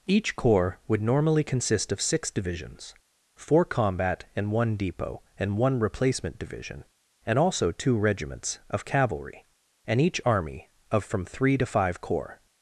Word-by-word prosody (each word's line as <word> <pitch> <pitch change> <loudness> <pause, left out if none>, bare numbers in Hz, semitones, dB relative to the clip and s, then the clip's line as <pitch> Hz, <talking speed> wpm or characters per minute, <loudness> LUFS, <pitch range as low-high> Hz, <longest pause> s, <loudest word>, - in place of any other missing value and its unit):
Each 200 +3 +3
corps 90 -6 +3
would 110 -1 +1
normally 150 +7 +3
consist 120 -8 0
of 100 - -2
six 160 - +1
divisions 85 - -7 0.4
four 160 +4 +4
combat 95 - -1
and 105 +1 -2
one 115 -1 +1
depot 95 -4 -6 0.2
and 100 +2 -2
one 130 +2 +2
replacement 110 +5 -1
division - - -11 0.4
and - - 0
also 180 +4 +3
two 130 -4 +1
regiments 90 - -1
of - - -4
cavalry, - - -1 0.4
and 110 +5 +2
each 175 +1 +2
army 95 - 0 0.2
of - - +1
from 90 - -4
three 135 +5 +2
to 130 - +1
five 90 -6 0
corps. - - -5
110 Hz, 150 wpm, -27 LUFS, 95-135 Hz, 0.4 s, four